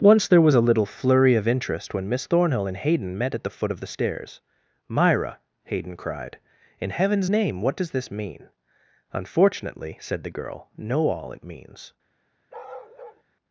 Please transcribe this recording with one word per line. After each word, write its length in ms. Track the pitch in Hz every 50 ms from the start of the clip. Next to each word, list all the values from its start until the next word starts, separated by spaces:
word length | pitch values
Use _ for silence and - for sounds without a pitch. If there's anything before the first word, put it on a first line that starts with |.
Once 260 | - 202 220 220 -
there 140 | - 180 170
was 140 | 160 156 139
a 80 | 123
little 240 | 117 120 113 113 104
flurry 480 | - - - - 127 131 131 131 131 123
of 120 | 110 101
interest 480 | 113 123 131 - - 82 87 - - -
when 140 | 98 95
Miss 180 | 98 120 131 -
Thornhill 400 | - 170 175 175 165 139 107 98
and 120 | 98 92
Hayden 400 | 95 - 147 170 147 104 92 92
met 160 | 98 120 135 -
at 100 | 117 -
the 60 | 101
foot 200 | - - 110 101
of 120 | 98 82
the 40 | 95
stairs. 540 | - - - 120 104 82 - - - - - _ _ _ _ _ _ _ _ _
"Myra!" 520 | _ 110 135 175 180 143 98 76 58 58 _ _ _ _ _ _
Hayden 340 | - 107 92 82 90 90
cried. 400 | - - 85 73 71 62 64 - - _ _ _ _ _ _ _ _
"In 100 | - 101
heaven's 400 | - - 185 196 208 202 190
name 340 | 180 202 220 214 147 95 90
what 140 | 101 127 147
does 140 | - 180 160
this 220 | - 131 123 -
mean?" 380 | 101 107 107 92 71 - - _ _ _ _ _ _ _ _ _ _ _ _ _
"Unfortunately," 880 | - 95 92 - - 160 190 196 - - - 82 - - 78 80 -
said 280 | - - - 101 85 73
the 120 | 85 -
girl, 300 | 76 69 55 - - - _ _
"know 300 | - 107 110 123 151 160
all 240 | 131 90 82 73 65
it 140 | 57 - -
means." 480 | 87 82 67 - - - - - - _ _ _ _ _ _ _ _ _ _ _ _ - 466 - - 494 - - - - - 480 466 - _ _ _ _ _ _ _